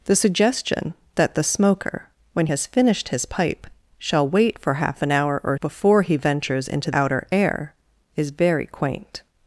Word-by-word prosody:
The 195 - +4
suggestion 210 -2 +2 0.2
that 165 - +2
the 155 - +1
smoker, 195 +5 +1 0.2
when 170 -2 +1
has 140 -2 -1
finished 250 -5 +2
his 130 -2 -2
pipe, - - -3 0.3
shall 145 -2 +1
wait 215 +7 +2
for 140 -2 -2
half 145 -1 -3
an 145 - 0
hour 145 0 +2
or 140 0 -1
before 200 +7 +3
he 175 -3 0
ventures 145 -2 -1
into 145 - -3
outer 135 -3 0
air 185 -6 0 0.4
is 150 -1 -2
very 165 +1 +1
quaint. - - -7
155 Hz, 165 wpm, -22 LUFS, 140-195 Hz, 0.4 s, The